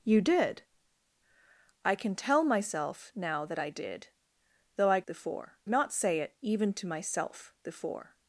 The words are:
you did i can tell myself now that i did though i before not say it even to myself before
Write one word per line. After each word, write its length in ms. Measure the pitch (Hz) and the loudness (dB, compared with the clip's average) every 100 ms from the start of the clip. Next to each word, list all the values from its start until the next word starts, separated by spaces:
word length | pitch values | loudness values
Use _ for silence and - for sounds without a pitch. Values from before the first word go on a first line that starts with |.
you 180 | 220 214 | 6 6
did 420 | 208 349 202 - _ _ _ _ _ _ _ _ _ _ _ _ | 6 4 2 -2 _ _ _ _ _ _ _ _ _ _ _ _
i 120 | - | 0
can 200 | 196 220 | 0 -2
tell 280 | 185 - 294 | -4 2 4
myself 680 | 320 214 208 160 147 - - | 4 2 0 -4 -4 -6 -12
now 300 | 208 170 151 | -6 -4 -4
that 140 | 151 160 | -4 -4
i 100 | 151 | -4
did 400 | 151 101 92 - _ _ _ _ _ _ | -6 -8 -10 -14 _ _ _ _ _ _
though 140 | - 196 | 2 4
i 120 | 190 185 | 4 0
before 540 | 165 165 - - _ - | -8 -6 -8 -10 _ 0
not 240 | 247 285 | 0 0
say 260 | - 202 160 | 0 0 0
it 180 | 147 _ | -2 _
even 320 | 214 214 208 | -2 2 0
to 140 | 196 180 | 0 -6
myself 680 | 160 - - - - - _ | -6 -4 -4 -4 -8 -20 _
before 540 | - - 160 - - _ | -12 -8 -6 -6 -10 _